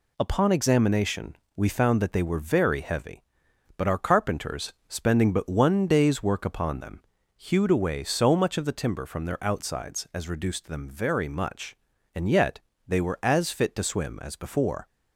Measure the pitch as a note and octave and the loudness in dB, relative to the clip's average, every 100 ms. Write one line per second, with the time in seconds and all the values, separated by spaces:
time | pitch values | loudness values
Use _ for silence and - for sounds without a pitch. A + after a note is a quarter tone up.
0 | _ - - - G3+ F3 C3 B2+ G#2+ G#2 | _ -6 -4 2 4 4 4 6 6 2
1 | G#2 - A1 - _ - G2+ - B2 A2+ | 0 -4 -10 -16 _ 0 0 2 2 4
2 | G2 F#2+ E2+ E2 D#2 E3 D3 C#2+ - D#2+ | 2 0 0 -2 0 2 2 0 -2 -6
3 | - - _ _ _ _ _ - F#2 F#2 | -6 -18 _ _ _ _ _ -4 -2 0
4 | - F#3+ D3+ D#2+ - - - _ _ - | 2 2 2 -4 -6 -8 -10 _ _ -4
5 | A2+ A#2 A2 F#2+ - F#2+ C#3+ G3 F#3+ D3+ | 2 4 4 2 0 2 4 4 2 4
6 | D3 C3+ G2+ G2+ - - E2 C2+ - - | 4 2 0 -2 -4 -4 -4 -4 -10 -16
7 | _ _ _ _ - F#3 G3+ D3+ F#2 C#2+ | _ _ _ _ -2 0 2 2 2 -2
8 | C#2 - A#2+ E3+ F#3 - D3 - B2+ E2+ | -6 2 4 4 2 -2 -6 -4 -4 -4
9 | C2+ D#2+ E2 F2 G#2 G2+ - B1+ G1+ - | -6 -6 -6 -4 -4 -4 -4 -8 -8 -12
10 | - F2 E2 E2 F#2 - - D#2 C#2 C#2 | -10 -10 -8 -6 -6 -6 -8 -10 -10 -6
11 | A#2+ D3+ D2+ D2 F2+ - - _ _ _ | -2 -2 -4 -4 -6 -8 -18 _ _ _
12 | _ - F2 F3+ D#2+ - _ _ - F#2 | _ -6 0 2 0 -4 _ _ -2 0
13 | F2 - A#2 D3+ E3+ - A#2+ - F#2+ G#2 | 0 -2 0 0 -2 -2 -2 -2 -4 -4
14 | C#2 - D2+ - - - A#2 G1+ - _ | -6 -8 -12 -12 -6 -2 -2 -4 -12 _
15 | _ | _